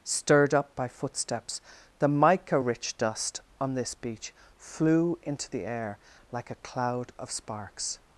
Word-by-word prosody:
Stirred 145 -1 +5
up 140 -1 +2
by 125 - -2
footsteps, 125 - -4 0.4
the 145 - +5
mica 155 +3 +5
rich 120 -3 -1
dust 110 -2 -1 0.2
on 135 -1 -1
this 125 -3 -2
beach 115 -3 -9 0.2
flew 165 +2 +2
into 145 -1 -5
the 130 - -5
air 115 -3 -6 0.3
like 120 -1 -7
a - - -9
cloud 125 -1 -4
of - - -10
sparks. - - -5
135 Hz, 145 wpm, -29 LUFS, 120-150 Hz, 0.4 s, Stirred